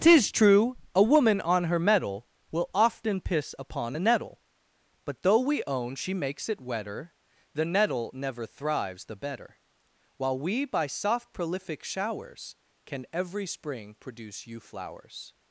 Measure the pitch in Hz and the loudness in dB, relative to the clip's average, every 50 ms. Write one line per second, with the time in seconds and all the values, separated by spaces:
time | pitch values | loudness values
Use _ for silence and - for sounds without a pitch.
0 | - 330 349 294 208 - - - 220 202 196 202 220 247 254 - - - _ 185 | 10 10 8 8 6 2 2 6 8 8 8 8 6 2 -2 -8 -18 -2 _ 4
1 | 214 220 285 311 254 226 208 196 - 165 180 180 175 165 170 170 170 196 214 185 | 6 6 6 6 6 6 4 2 2 2 2 2 2 0 0 2 4 4 4 4
2 | 123 101 98 - _ _ _ _ _ _ - 165 175 - - 190 220 233 - - | 2 -2 -6 -6 _ _ _ _ _ _ -4 -4 -4 -2 2 2 2 2 2 -2
3 | - 226 196 190 _ - 185 156 - - - - 139 _ - 143 120 117 127 160 | -4 -4 -4 -2 _ -2 -2 -2 -2 -4 -12 -12 -12 _ -6 -6 -6 -4 -4 0
4 | 180 220 240 185 110 - - _ _ _ _ _ _ _ _ _ _ _ _ _ | 2 2 2 0 -2 -8 -12 _ _ _ _ _ _ _ _ _ _ _ _ _
5 | _ - 135 _ - 180 214 233 254 269 302 269 - - 139 127 120 120 135 - | _ -8 -8 _ 2 4 4 4 2 0 -2 -2 -2 -2 -4 -4 -4 -6 -8 -8
6 | - 180 190 190 151 135 143 - - - 214 - 131 123 120 110 101 101 101 117 | -6 -6 -4 -4 -4 -4 -6 -6 -6 -6 -6 -6 -4 -6 -6 -6 -4 -6 -8 -10
7 | 156 170 _ _ _ _ _ _ _ _ _ 147 160 170 175 196 214 180 139 120 | -10 -14 _ _ _ _ _ _ _ _ _ -4 -2 0 2 0 2 2 0 -4
8 | 117 98 - 131 139 135 120 120 117 - - - 139 151 151 135 104 95 92 92 | -4 -6 -8 -6 -6 -6 -6 -6 -8 -10 -10 -8 -4 -2 -2 -2 -2 -4 -8 -12
9 | - - 107 98 - 143 135 110 95 - - _ _ _ _ _ _ _ _ _ | -12 -14 -12 -10 -8 -10 -10 -10 -14 -20 -20 _ _ _ _ _ _ _ _ _
10 | _ _ _ _ 131 131 131 131 143 180 208 254 285 262 - 180 156 139 - - | _ _ _ _ -2 -2 -2 -2 -2 -2 -2 -2 -4 -2 -2 -4 -2 -4 -6 -4
11 | - 202 233 240 - _ _ - 175 160 175 185 - - 156 - - - - 190 | -2 -2 -2 -2 -4 _ _ -6 -4 -4 -4 -6 -6 -8 -10 -10 -8 -10 -6 -6
12 | 196 226 214 135 92 - 71 - - - - _ _ _ _ _ _ - 143 135 | -4 -6 -6 -8 -10 -14 -16 -16 -16 -18 -18 _ _ _ _ _ _ -10 -10 -10
13 | 127 _ - 175 185 175 175 208 202 165 - _ - 151 135 117 104 104 107 _ | -10 _ -6 -6 -6 -4 -6 -8 -6 -6 -8 _ -8 -8 -8 -8 -10 -14 -18 _
14 | - 135 117 113 113 107 95 - - 113 117 113 - - - 98 92 82 85 - | -14 -14 -12 -12 -14 -12 -12 -14 -14 -12 -14 -14 -14 -12 -12 -10 -10 -10 -12 -14
15 | - - - - - - _ _ _ _ | -18 -18 -18 -18 -18 -18 _ _ _ _